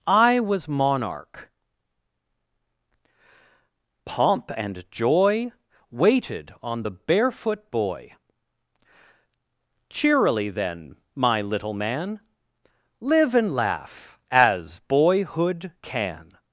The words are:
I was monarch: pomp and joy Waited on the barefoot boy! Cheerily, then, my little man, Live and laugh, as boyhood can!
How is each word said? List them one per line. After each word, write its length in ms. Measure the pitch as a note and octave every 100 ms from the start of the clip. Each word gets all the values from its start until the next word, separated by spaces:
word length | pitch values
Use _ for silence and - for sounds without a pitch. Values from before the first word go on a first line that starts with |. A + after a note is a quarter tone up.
| -
I 320 | G3+ A#3 B3
was 280 | G#3 G3 D3+
monarch: 840 | C#3+ C#3 C3+ G#2 D2+ - - - _ _ _ _ _ _ _ _ _ _ _ _ _ _ _ _ _ _ _ _ _ _ _ _ _
pomp 460 | - - C#3+ G3+ - A#2+
and 260 | G#2 F2+ -
joy 600 | - A#2 E3 G3 G#3+ A#3+ _ _ _ _
Waited 640 | A#2+ F3+ B3+ - F2+ D2 -
on 220 | A#2+ A#2
the 80 | G#2+
barefoot 800 | F#2 - F#3 B3+ - A3 G#3 _
boy! 420 | A#2 G2+ D2+ B1 - _ _ _ _ _ _ _ _ _ _ _ _ _ _ _ _ _
Cheerily, 600 | - D4 D4 F#3 A2 G#2
then, 460 | F#2+ F#2 E2+ D2+ - _
my 260 | - B2 A2
little 320 | G2+ G#2 G#2
man, 480 | G2+ G#2+ C3 F#3+ G#3+ _ _ _ _ _ _ _ _
Live 320 | B3 D#4+ D4
and 220 | A#3+ G#3+
laugh, 640 | C3 G#2+ E2 C2+ - - _ _
as 500 | B2+ A#2+ F#2+ E2 E2
boyhood 920 | _ C#3 D#3+ F#3+ F3 D#3+ F3 F3 F3+ _
can! 580 | - B2 G2 C#2+ D#2+ _ _